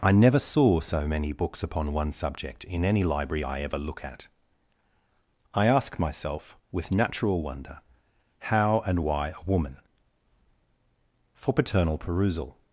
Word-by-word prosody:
I 95 - +6
never 125 +8 +8
saw 130 - +6
so 80 -2 -1
many 75 -1 -2
books 70 - -3
upon 75 -2 -4
one 75 0 -2
subject - - -5
in 85 -2 -4
any 100 +1 +2
library 75 -2 -2
I 70 -1 -5
ever 75 -1 -4
look 75 +2 -8
at. - - -12 1.2
I - - +2
ask - - +3
myself, - - -3 0.2
with - - -6
natural 90 -4 +1
wonder, 65 -2 -11 0.6
how 110 0 +2
and 90 -2 0
why 75 -2 -1
a 80 - -14
woman 80 -8 -1 1.6
For - - -2
Paternal 85 -4 +2
Perusal. 85 -1 -3
80 Hz, 140 wpm, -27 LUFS, 75-95 Hz, 1.6 s, never